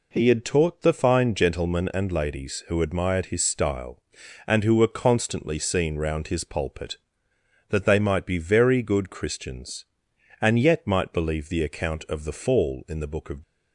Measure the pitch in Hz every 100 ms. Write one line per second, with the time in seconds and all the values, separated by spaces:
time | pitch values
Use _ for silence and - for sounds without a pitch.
0 | _ 123 120 117 - 139 170 _ 165 160
1 | 123 127 123 98 87 87 87 87 90 92
2 | 98 82 76 69 67 - - 85 80 87
3 | 92 92 90 90 - - 76 64 62 -
4 | _ _ - - - 107 104 110 113 -
5 | 127 120 - - - 78 - 90 82 76
6 | 76 78 78 85 - 80 65 - - -
7 | _ _ _ _ _ _ _ 104 107 101
8 | 104 95 - 90 80 107 123 131 107 101
9 | 95 - 76 - - 64 - - - _
10 | _ _ _ - 110 117 143 165 - 95
11 | - 87 80 80 73 82 76 - 85 80
12 | - 78 76 - - 127 76 64 - 80
13 | 73 76 - 71 - _ _